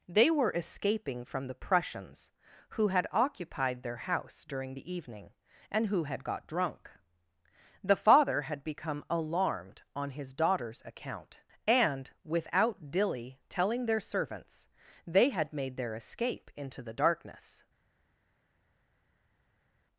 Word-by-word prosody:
They 215 Hz, -, +7 dB
were 285 Hz, -8 st, +3 dB
escaping 170 Hz, -, 0 dB
from 135 Hz, +1 st, -5 dB
the 130 Hz, -, -7 dB
Prussians, 180 Hz, -2 st, 0 dB, 0.4 s
who 215 Hz, -2 st, +2 dB
had 185 Hz, -2 st, +2 dB
occupied 160 Hz, -, 0 dB
their 120 Hz, -1 st, -5 dB
house 180 Hz, +9 st, -2 dB
during 135 Hz, -3 st, -6 dB
the 135 Hz, +7 st, -9 dB
evening, 120 Hz, -, -8 dB, 0.4 s
and 215 Hz, +2 st, +2 dB
who 195 Hz, -5 st, +1 dB
had 140 Hz, -2 st, -6 dB
got -, -, -5 dB
drunk, -, -, -3 dB, 0.9 s
The 200 Hz, +1 st, +5 dB
father 230 Hz, -, +7 dB
had 140 Hz, -1 st, -6 dB
become 150 Hz, -1 st, -5 dB
alarmed 160 Hz, -, -1 dB
on 140 Hz, 0 st, -3 dB
his 135 Hz, -1 st, -5 dB
daughter's 160 Hz, -6 st, +1 dB
account, -, -, -10 dB, 0.2 s
and, 210 Hz, -, +4 dB
without 170 Hz, +2 st, +1 dB
dilly 130 Hz, -, -1 dB
telling 225 Hz, +7 st, 0 dB
their 220 Hz, -1 st, +2 dB
servants, -, -, -3 dB, 0.4 s
they 190 Hz, +9 st, +6 dB
had 155 Hz, -, -2 dB
made 135 Hz, -3 st, -4 dB
their 120 Hz, -4 st, -4 dB
escape 235 Hz, -, -1 dB
into 135 Hz, -2 st, -7 dB
the 115 Hz, -2 st, -10 dB
darkness. -, -, +1 dB
155 Hz, 125 wpm, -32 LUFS, 130-200 Hz, 0.9 s, They